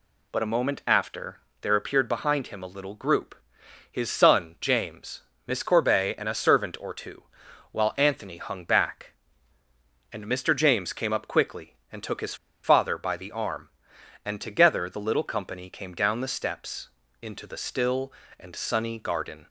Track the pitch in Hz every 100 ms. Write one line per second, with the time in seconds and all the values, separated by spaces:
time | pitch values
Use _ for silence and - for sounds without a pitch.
0 | _ _ _ 113 110 117 131 139 - 107
1 | - 87 90 - _ _ 107 104 - 139
2 | 117 117 147 147 - 98 92 98 95 107
3 | 135 139 - - _ _ - - - -
4 | 117 - 165 113 82 82 - 123 90 80
5 | - - _ _ - 127 - 175 123 101
6 | 98 - 107 110 - 135 101 - 95 -
7 | 101 - _ - - - - 110 107 -
8 | 147 139 101 85 - 95 85 107 85 -
9 | - _ _ _ _ _ _ _ _ _
10 | _ 110 104 131 - 139 151 117 90 -
11 | 110 107 - 165 139 90 80 _ _ 107
12 | - 123 107 - _ _ - 143 90 82
13 | 90 87 95 110 104 78 - _ _ -
14 | - - 104 104 117 104 170 101 90 104
15 | 104 131 - 110 95 90 92 - 92 90
16 | 104 113 127 - 98 85 - - - _
17 | _ _ 113 104 98 - - - 123 131
18 | 131 - - - 90 - - 117 113 113
19 | 92 82 78 78 73